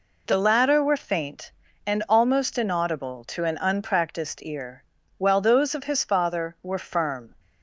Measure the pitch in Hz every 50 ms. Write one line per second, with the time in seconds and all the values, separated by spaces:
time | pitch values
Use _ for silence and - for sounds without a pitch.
0 | _ _ _ _ _ - - 190 196 208 220 240 254 262 294 302 285 285 294 262
1 | - - 202 170 147 143 - - - - _ _ _ _ _ _ _ 208 208 214
2 | - - 220 226 240 247 262 277 262 - - 247 226 202 180 170 170 170 165 139
3 | 139 127 127 123 117 - - - 170 165 160 - - 190 196 202 202 - 202 175
4 | 165 165 - 165 156 - - - - 160 151 143 131 123 127 131 _ _ _ _
5 | _ _ _ _ 185 196 196 196 190 220 240 262 294 277 - 285 - - 294 -
6 | - - 202 180 175 175 170 170 165 165 165 _ - 180 190 185 - - - 175
7 | 160 147 135 127 117 113 - _ _ _ _ _